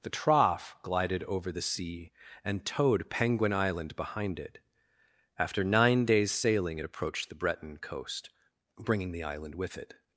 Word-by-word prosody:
The -, -, -7 dB
trough -, -, +4 dB
glided 90 Hz, 0 st, -1 dB
over 95 Hz, -1 st, -4 dB
the 90 Hz, 0 st, -6 dB
sea 85 Hz, -1 st, -4 dB, 0.3 s
and 100 Hz, -2 st, -4 dB
towed 140 Hz, -2 st, +2 dB
Penguin 115 Hz, -3 st, +2 dB
Island 95 Hz, -5 st, -1 dB
behind 100 Hz, -5 st, -5 dB
it; -, -, -12 dB, 0.8 s
after 100 Hz, -, 0 dB
nine 120 Hz, +5 st, +6 dB
days' 105 Hz, -3 st, +5 dB
sailing 95 Hz, -10 st, +1 dB
it 80 Hz, -, -5 dB
approached 80 Hz, -, -5 dB
the -, -, -14 dB
Breton 75 Hz, -1 st, -3 dB
coast, -, -, -8 dB, 0.5 s
bringing 95 Hz, -6 st, -1 dB
the 85 Hz, -1 st, -7 dB
island 75 Hz, +1 st, -8 dB
with 95 Hz, -1 st, -6 dB
it. -, -, -13 dB
95 Hz, 155 wpm, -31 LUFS, 85-105 Hz, 0.8 s, nine